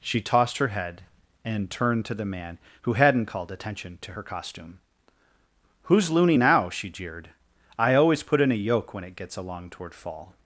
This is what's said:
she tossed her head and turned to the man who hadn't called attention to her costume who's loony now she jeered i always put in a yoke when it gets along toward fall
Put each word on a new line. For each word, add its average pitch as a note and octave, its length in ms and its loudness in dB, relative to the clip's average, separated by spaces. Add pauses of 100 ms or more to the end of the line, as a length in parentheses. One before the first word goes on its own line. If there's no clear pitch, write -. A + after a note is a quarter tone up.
she - 180 -2
tossed A#2+ 380 2
her C3+ 120 0
head F2+ 340 -8 (420)
and G#2 240 -4
turned A#2 360 0
to - 80 -6
the G#2 120 -6
man F2 320 -8 (240)
who A#2+ 120 0
hadn't B2+ 340 4
called F2+ 240 -8
attention F#2+ 500 -10
to - 120 -14
her G#2 120 -10
costume F2 560 -12 (1040)
who's F#3 260 4
loony E3 280 6
now B2 340 4
she F#2+ 220 -8
jeered E2+ 400 -12 (480)
i A#2+ 160 2
always D#3 280 4
put C#3+ 180 0
in C3+ 100 4
a A#2+ 40 2
yoke G#2+ 400 -2
when F#2 100 -10
it F#2 120 -16
gets F2+ 200 -10
along F2+ 340 -10
toward F2 240 -14
fall D#2+ 400 -14 (100)